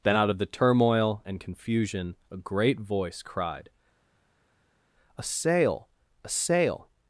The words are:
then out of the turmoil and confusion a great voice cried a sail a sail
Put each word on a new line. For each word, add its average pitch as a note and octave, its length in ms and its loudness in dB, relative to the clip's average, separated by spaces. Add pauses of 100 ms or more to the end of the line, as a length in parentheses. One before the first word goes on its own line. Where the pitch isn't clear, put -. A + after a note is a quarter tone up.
then G#2 120 4
out G#2+ 140 4
of G2+ 100 0
the G2+ 80 -2
turmoil A#2 800 2
and G2 140 -8
confusion G2 760 -4 (160)
a F#2+ 60 -12
great G#2 420 0
voice G2 420 -4
cried D#2+ 480 -8 (1500)
a - 60 -10
sail D#3+ 680 0 (340)
a - 60 -16
sail E3+ 600 0 (200)